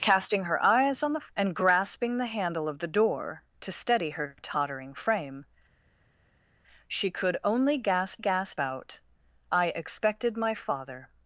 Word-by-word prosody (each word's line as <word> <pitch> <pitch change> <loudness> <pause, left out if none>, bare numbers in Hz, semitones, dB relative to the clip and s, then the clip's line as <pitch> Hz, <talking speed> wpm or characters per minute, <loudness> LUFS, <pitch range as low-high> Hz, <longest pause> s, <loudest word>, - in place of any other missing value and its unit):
Casting 195 -1 +4
her 170 - 0
eyes 270 +4 +5
on 295 0 +1
the 310 -1 -5
and 195 -3 0
grasping 190 +7 +3
the 245 -2 -2
handle 170 -7 -3
of 145 - -8
the 170 - -4
door, 215 +6 0 0.2
to - - -1
steady 235 - +3
her 145 -2 -7
tottering 140 -2 -4
frame, 145 -10 -3 1.5
she 195 -3 0
could 180 0 -1
only 260 +8 +2
gasp 190 -2 -1
gasp 190 -6 -1
out," 130 -1 -5 0.5
I 175 -1 +3
expected 215 +7 -1
my 225 0 0
father." 130 -8 -7
190 Hz, 145 wpm, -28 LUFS, 155-225 Hz, 1.5 s, eyes